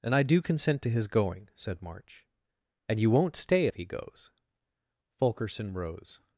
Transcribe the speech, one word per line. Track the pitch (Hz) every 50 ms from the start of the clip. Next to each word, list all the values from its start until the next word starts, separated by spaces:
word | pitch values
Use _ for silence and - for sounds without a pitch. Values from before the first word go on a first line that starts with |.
| -
"And | 117 127
I | 139 139
do | 131 160 180
consent | - - 165 147 - 156 147 139
to | - 120
his | 113 117 107
going," | 101 - 113 101 90 87 92 104 - _
said | - - 110 92 90
March. | 95 85 82 90 _ _ - - _ _ _ _ _ _ _ _ _ _ _ _ _ -
"And | 113 110
you | 110 110
won't | 110 135 180 175 -
stay | - - - 185 185 170
if | 113 -
he | - 87
goes." | - - - - - _ - - - _ _ _ _ _ _ _ _ _ _ _ _ _ _ _ _ _
Fulkerson | _ 135 123 110 - 117 104 - - 107 101
rose. | 92 92 90 82 85 - - - - - _ _ _